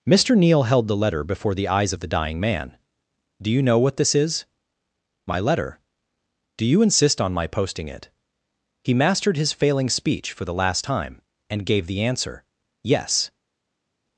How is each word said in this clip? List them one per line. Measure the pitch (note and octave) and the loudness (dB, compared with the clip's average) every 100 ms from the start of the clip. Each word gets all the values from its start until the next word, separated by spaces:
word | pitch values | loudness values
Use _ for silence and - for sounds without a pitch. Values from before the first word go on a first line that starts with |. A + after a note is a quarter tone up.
Mister | - G3 - | 4 2 6
Neal | A#3 E3+ D#3 | 6 6 4
held | A#2 C3 G#2+ | 4 2 2
the | G2+ | 0
letter | G#2+ D#2 | 0 -2
before | D#2 F#2+ G#2+ | -4 -2 -2
the | G2 G2 | -2 0
eyes | F#2+ G2+ | 0 0
of | F2 | -4
the | E2+ | -4
dying | F2 D#2 D#2+ | -2 -2 -2
man | G#2+ F2+ C2+ _ _ _ _ _ _ _ | -2 -4 -8 _ _ _ _ _ _ _
"Do | G2+ | -2
you | B2 | 0
know | C3 A#2 | 2 4
what | C3+ - | 2 0
this | D3 D3 | 0 2
is?" | D#3+ - - _ _ _ _ _ _ _ - | 0 -4 -12 _ _ _ _ _ _ _ -6
"My | F2 | -2
letter." | G#2+ D#3 C2+ - _ _ _ _ _ _ _ - | 0 -2 -4 -10 _ _ _ _ _ _ _ -4
"Do | |
you | A2 F3 | 2 4
insist | A3 - C#3+ - | 4 4 2 2
on | G2 | -2
my | F2+ E2 | -2 -2
posting | - F#2+ - D2+ | -4 -4 -6 -10
it?" | C2 - _ _ _ _ _ _ _ | -12 -18 _ _ _ _ _ _ _
He | - | -2
mastered | B2 D#3 G3 G#3 D3 | 2 2 2 0 0
his | D3+ | -4
failing | - D3 C#3 B2+ | 0 0 2 0
speech | - - G#2 - | -2 -2 -4 -6
for | - F2 | -10 -6
the | |
last | F2 F#2 F2+ | -2 -2 -2
time, | - B2 C#2 - _ _ _ | -4 -6 -6 -12 _ _ _
and | G#2+ | -8
gave | F#2+ G#2 F2 | 0 0 0
the | G2 | -2
answer: | A2+ B2+ - B1 _ _ _ _ | -2 -2 -6 -10 _ _ _ _
"Yes!" | G#2 C3+ - - - _ _ _ _ _ _ _ _ | -2 -2 0 -4 -6 _ _ _ _ _ _ _ _